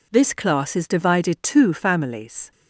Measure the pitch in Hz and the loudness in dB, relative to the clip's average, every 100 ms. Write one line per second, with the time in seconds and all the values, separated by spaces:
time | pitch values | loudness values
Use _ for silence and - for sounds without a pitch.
0 | _ 226 277 - 202 143 139 180 165 180 | _ 2 2 0 -2 -2 -2 -6 -2 0
1 | 180 175 170 165 - 294 233 156 190 175 | 2 2 0 -4 0 2 2 2 0 0
2 | 143 117 113 - - _ | -2 -6 -12 -18 -20 _